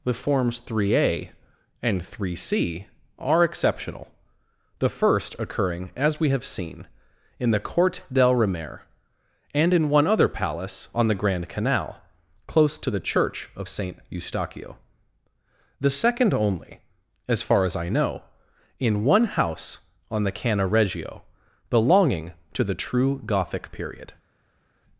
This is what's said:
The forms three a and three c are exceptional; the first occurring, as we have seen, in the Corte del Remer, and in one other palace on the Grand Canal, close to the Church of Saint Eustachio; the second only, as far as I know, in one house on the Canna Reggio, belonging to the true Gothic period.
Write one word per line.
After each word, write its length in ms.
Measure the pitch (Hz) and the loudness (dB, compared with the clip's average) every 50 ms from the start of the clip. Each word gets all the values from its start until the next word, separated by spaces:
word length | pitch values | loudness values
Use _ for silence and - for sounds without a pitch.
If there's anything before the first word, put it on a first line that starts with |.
| _ | _
The 100 | 127 120 | -2 -4
forms 420 | - - 147 143 135 123 120 117 | -2 0 0 2 2 2 0 -2
three 380 | - - - 117 110 101 98 110 | -4 -8 -4 -2 0 2 2 2
a 360 | 143 151 101 85 78 - - - _ _ _ _ _ _ _ _ _ | 2 2 2 0 -2 -6 -12 -16 _ _ _ _ _ _ _ _ _
and 240 | - 120 101 92 82 | -2 -2 0 -2 -4
three 320 | - - - 104 92 90 | -6 -6 -4 -4 -2 -2
c 520 | - - - 202 220 139 87 82 87 95 - _ _ _ _ _ - | -4 -2 -2 0 0 0 -2 -4 -8 -12 -14 _ _ _ _ _ -8
are 240 | - 127 156 170 175 | -2 0 2 2 2
exceptional; 720 | 165 - - - 117 - - - - - - - - _ _ _ _ _ _ _ _ _ _ _ _ _ _ | 2 0 0 0 0 0 0 -8 -10 -10 -10 -16 -16 _ _ _ _ _ _ _ _ _ _ _ _ _ _
the 100 | 131 123 | -2 -2
first 500 | - - 208 214 131 101 - - - - | 0 0 2 2 2 2 -2 -6 -8 -8
occurring, 520 | 113 - - - 101 90 85 87 92 92 - | -8 -6 -2 -2 -2 -2 -2 -4 -8 -10 -4
as 240 | - 135 156 151 - | -2 -2 -2 0 0
we 100 | 165 143 | 0 0
have 140 | 135 127 - | 0 0 -2
seen, 440 | - - - 90 80 78 80 80 - - - _ _ _ _ _ _ _ | -6 -6 -6 -6 -8 -8 -14 -18 -20 -20 -20 _ _ _ _ _ _ _
in 140 | _ 127 117 | _ 0 0
the 80 | 107 104 | 0 0
Corte 420 | - - - 170 180 185 - - - - | -2 -2 0 2 2 2 0 -4 -12 -2
del 220 | 131 131 127 127 127 | 2 4 4 4 4
Remer, 460 | 123 113 98 90 82 80 65 53 - - _ _ _ _ _ _ _ _ _ _ _ _ _ - | 4 2 2 0 -4 -6 -10 -12 -16 -18 _ _ _ _ _ _ _ _ _ _ _ _ _ -2
and 220 | 147 160 175 180 | 0 2 4 4
in 160 | 170 156 147 | 2 2 4
one 160 | 147 147 147 | 4 4 4
other 200 | 170 220 196 139 | 4 4 4 2
palace 640 | 101 - - 98 82 76 82 92 101 - - - - - | 2 2 -4 -4 -4 -4 -4 -6 -6 -8 -10 -10 -6 0
on 120 | - 117 | 0 2
the 120 | 110 107 95 | 2 2 2
Grand 300 | 104 101 92 87 87 - | 0 0 0 0 -4 -6
Canal, 520 | - 107 104 131 135 101 80 - - - - - _ _ _ _ _ _ _ | -4 -4 -2 0 0 -2 -2 -6 -12 -16 -20 -20 _ _ _ _ _ _ _
close 320 | - - 160 151 147 - - | 0 4 4 4 4 2 -2
to 100 | - 127 | -4 -2
the 160 | 104 95 - | -2 -2 -4
Church 460 | - - 180 135 82 - - - - - | -2 0 0 0 0 -4 -8 -12 -12 -10
of 140 | - 95 | -10 -8
Saint 320 | - - - 98 92 - - - _ | -6 -4 -4 -4 -6 -6 -12 -14 _
Eustachio; 680 | 90 90 - - - 101 87 - - - - - - - _ _ _ _ _ _ _ _ _ _ _ _ _ _ _ _ _ _ _ _ | -8 -8 -8 -6 -4 -4 -6 -6 -8 -14 -14 -14 -16 -18 _ _ _ _ _ _ _ _ _ _ _ _ _ _ _ _ _ _ _ _
the 160 | 131 139 135 | 0 2 2
second 380 | - - 233 233 - 254 208 143 | 4 2 2 2 4 2 2 4
only, 480 | 113 107 104 95 82 - - - - _ _ _ _ _ _ _ _ _ | 4 2 2 2 0 -6 -14 -20 -20 _ _ _ _ _ _ _ _ _
as 160 | - 120 - | -2 0 0
far 220 | - - 120 101 95 | 2 2 4 4 4
as 100 | 90 - | 2 0
I 140 | 92 85 87 | -2 -2 -2
know, 340 | 104 143 147 92 69 - - _ _ _ _ _ _ _ _ _ _ _ | 0 0 0 0 -2 -6 -12 _ _ _ _ _ _ _ _ _ _ _
in 280 | 135 113 104 104 107 | 0 0 0 2 2
one 180 | 127 170 220 240 | 2 4 4 2
house 560 | - - - 117 87 78 - - - - - _ _ _ _ _ _ | 0 0 -2 -2 -2 -2 -6 -8 -10 -10 -12 _ _ _ _ _ _
on 140 | 113 107 104 | -2 0 0
the 80 | 98 | -2
Canna 340 | - - - 120 107 101 98 | -2 -2 -2 0 0 0 0
Reggio, 560 | 92 101 110 107 95 - 90 - - - - - - _ _ _ _ _ _ _ _ | 2 4 2 2 2 -2 -6 -8 -10 -12 -14 -20 -20 _ _ _ _ _ _ _ _
belonging 640 | 123 117 113 127 175 202 190 139 98 80 78 87 - - _ _ | 2 2 4 6 6 6 6 4 2 -2 -4 -8 -14 -18 _ _
to 120 | - - 117 | -2 -2 0
the 160 | 98 95 - | 0 0 -4
true 420 | - - - 123 131 135 139 139 117 | -4 -2 0 2 2 2 0 -4 -2
Gothic 480 | 110 107 98 87 - - 92 - - | 0 0 0 0 0 -4 -8 -8 -8
period. 400 | - - 87 73 - - - - - _ _ _ _ _ _ _ _ _ _ _ _ _ _ _ _ | -10 -8 -8 -8 -10 -12 -16 -18 -18 _ _ _ _ _ _ _ _ _ _ _ _ _ _ _ _